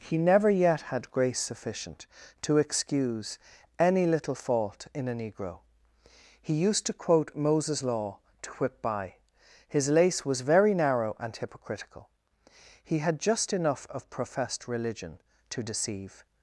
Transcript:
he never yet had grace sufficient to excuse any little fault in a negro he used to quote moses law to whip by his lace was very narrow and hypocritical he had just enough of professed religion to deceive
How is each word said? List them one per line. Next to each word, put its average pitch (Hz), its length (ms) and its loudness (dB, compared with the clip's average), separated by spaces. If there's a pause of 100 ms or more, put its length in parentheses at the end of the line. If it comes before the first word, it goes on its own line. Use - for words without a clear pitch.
he - 140 -2
never 185 320 6
yet 180 320 4
had - 300 -6
grace 127 280 2
sufficient - 680 -10 (340)
to 151 160 4
excuse 135 800 0 (400)
any 180 300 4
little 156 260 0
fault 113 600 -2
in 127 140 -4
a 123 40 -4
negro 101 460 -8 (800)
he - 120 -4
used 185 320 0
to 220 80 -4
quote 160 420 2
moses 151 480 0
law 110 360 -4 (240)
to - 100 -14
whip - 280 -4
by 101 340 -4 (520)
his 139 220 0
lace 170 360 4
was 131 160 -2
very 185 320 4
narrow 131 460 0
and 110 160 -8
hypocritical - 760 -10 (760)
he 160 160 -2
had 151 200 -2
just - 340 0
enough 165 360 0
of - 200 -10
professed - 600 -6
religion 113 520 -6 (300)
to 131 100 -6
deceive 101 600 -8 (200)